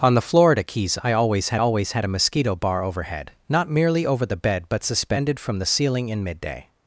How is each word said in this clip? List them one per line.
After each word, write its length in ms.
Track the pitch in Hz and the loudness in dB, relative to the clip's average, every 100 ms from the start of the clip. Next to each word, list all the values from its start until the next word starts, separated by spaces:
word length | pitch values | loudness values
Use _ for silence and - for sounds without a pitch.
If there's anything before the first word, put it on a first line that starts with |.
On 140 | 127 | 6
the 60 | 120 | 4
Florida 420 | - 170 170 131 | 4 6 6 4
Keys 340 | 92 117 95 - | 0 -2 -2 -2
I 80 | 123 | 0
always 380 | 113 117 101 - | 2 2 0 0
had 120 | |
always 380 | 113 120 110 101 | 0 2 0 -2
had 120 | 117 | -2
a 60 | 101 | -2
mosquito 480 | 95 - 151 123 90 | -2 0 0 0 0
bar 260 | 98 92 | 0 0
overhead, 480 | 92 90 85 80 71 _ - | -2 -4 -6 -8 -12 _ -2
not 220 | 156 160 | -2 0
merely 360 | 151 165 165 | 2 2 2
over 200 | 147 131 | 0 -2
the 100 | 120 | -2
bed 300 | 90 110 95 87 | -2 -2 -2 -2
but 160 | 107 | -4
suspended 560 | - 92 - 107 139 139 | -2 -4 -2 -2 0 -4
from 200 | - 98 | -4 -4
the 60 | |
ceiling 440 | 92 - 143 127 120 | -2 0 0 0 -2
in 120 | 107 | -4
midday. 460 | 95 80 82 64 - _ | -4 -6 -8 -10 -14 _